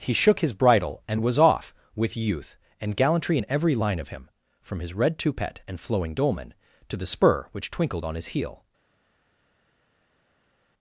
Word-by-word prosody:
He 125 Hz, -, -2 dB
shook 205 Hz, -, +5 dB
his 160 Hz, -8 st, 0 dB
bridle 110 Hz, -3 st, +3 dB
and 110 Hz, 0 st, -2 dB
was 120 Hz, +2 st, +1 dB
off, 160 Hz, +1 st, +4 dB, 0.2 s
with 115 Hz, +1 st, -2 dB
youth 105 Hz, -10 st, -4 dB, 0.2 s
and 105 Hz, -1 st, -5 dB
gallantry 160 Hz, +4 st, +2 dB
in 125 Hz, -8 st, 0 dB
every 150 Hz, +2 st, +2 dB
line 105 Hz, -6 st, -1 dB
of 75 Hz, -, -9 dB
him, 65 Hz, -, -14 dB, 0.3 s
from -, -, -9 dB
his 85 Hz, 0 st, -8 dB
red 150 Hz, -, 0 dB
toupet 150 Hz, -4 st, -3 dB
and 95 Hz, -, -9 dB
flowing 85 Hz, -5 st, -4 dB
dolman -, -, -1 dB, 0.3 s
to -, -, -6 dB
the -, -, -5 dB
spur -, -, +4 dB
which -, -, -6 dB
twinkled 85 Hz, -1 st, -3 dB
on 80 Hz, 0 st, -5 dB
his 80 Hz, +1 st, -2 dB
heel. -, -, -6 dB
110 Hz, 170 wpm, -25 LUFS, 90-145 Hz, 0.3 s, shook